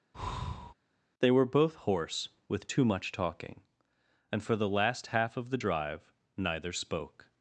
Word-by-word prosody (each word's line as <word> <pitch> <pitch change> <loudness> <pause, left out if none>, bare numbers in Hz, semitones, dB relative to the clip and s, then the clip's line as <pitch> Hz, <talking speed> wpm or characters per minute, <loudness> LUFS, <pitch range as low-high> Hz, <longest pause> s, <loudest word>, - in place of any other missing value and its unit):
They 125 - +7
were 130 0 +7
both 155 +5 +4
hoarse 100 -2 -1 0.2
with - - -4
too - - +3
much - - +1
talking, - - -5 0.7
and 105 -1 -1
for 115 - +1
the 105 -2 0
last 100 +5 +2
half 115 +1 +1
of 125 -1 -6
the 130 - 0
drive 75 - -2 0.2
neither 90 -2 -2
spoke. 90 - -5
115 Hz, 145 wpm, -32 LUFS, 95-125 Hz, 0.7 s, They